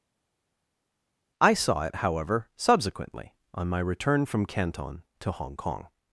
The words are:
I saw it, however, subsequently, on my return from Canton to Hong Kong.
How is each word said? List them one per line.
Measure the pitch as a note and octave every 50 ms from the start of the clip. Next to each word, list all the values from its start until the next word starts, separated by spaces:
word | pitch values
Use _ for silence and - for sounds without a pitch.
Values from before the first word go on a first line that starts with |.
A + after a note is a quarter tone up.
| _ _ _ _ _ _ _ _ _ _ _ _ _ _ _ _ _ _ _ _ _ _ _ _ _ _ _ _
I | - G3+ A3+
saw | - - - G2 D2+
it, | D#2 D#2 -
however, | - - F#2+ D#2+ D#2+ D#2 D#2+ G#2+ A#2 A2+ _ _
subsequently, | - - - A#3+ F3+ G#2+ F#2+ - - C#2+ - - A#1 - - _ _ _ _ -
on | - F2+ F2
my | F2 F2+
return | F2+ F2+ F2+ - - C#3+ C#3+ C#3+ C#3+
from | - - A2 G2+
Canton | - - G#2+ F#2 E2+ - - C#2 C2+ C#2+ D#2+ - _ _ _
to | - G2
Hong | F2+ - D2+ C2 C#2+
Kong. | - - F2 C2+ G1+ - - _ _ _ _